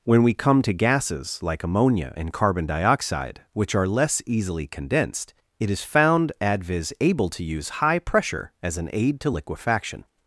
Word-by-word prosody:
When 115 0 +6
we 120 -1 +5
come 135 +2 +4
to 105 - 0
gases 115 - 0
like - - -4
ammonia 105 +1 +1
and 80 +1 -7
carbon 95 -4 +1
dioxide, - - 0
which 105 -1 -2
are 95 -2 +3
less 130 +11 +2
easily 95 -9 -3
condensed, 70 0 -2 0.3
it 110 - -2
is 100 -1 -2
found 160 +1 +4
advis 90 -5 -2
able 165 - +2
to - - -7
use 80 - -6
high 160 +3 +4
pressure 215 +4 -1
as 90 -1 -3
an 85 -2 -6
aid 135 +6 0
to - - -1
liquefaction. - - -3
105 Hz, 170 wpm, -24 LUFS, 90-135 Hz, 0.3 s, When